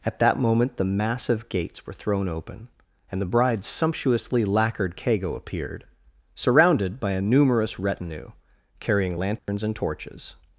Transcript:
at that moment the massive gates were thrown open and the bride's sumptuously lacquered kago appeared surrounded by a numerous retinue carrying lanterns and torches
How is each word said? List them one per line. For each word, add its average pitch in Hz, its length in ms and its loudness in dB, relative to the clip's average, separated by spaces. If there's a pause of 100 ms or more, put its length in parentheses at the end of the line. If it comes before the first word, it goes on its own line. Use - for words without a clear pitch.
at - 160 -4
that 117 200 4
moment 117 380 2
the - 60 0
massive 107 640 -2
gates - 360 -4
were - 80 -12
thrown 98 340 -2
open 85 420 -8 (420)
and 95 100 -4
the 92 100 -2
bride's 120 360 2
sumptuously 127 800 0
lacquered 104 500 0
kago 92 400 -2
appeared 78 500 -8 (480)
surrounded 131 680 4
by 101 120 -2
a 95 100 0
numerous 120 560 2
retinue 87 540 -4 (480)
carrying 95 400 0
lanterns 101 440 -4
and 107 140 -2
torches - 600 -8 (240)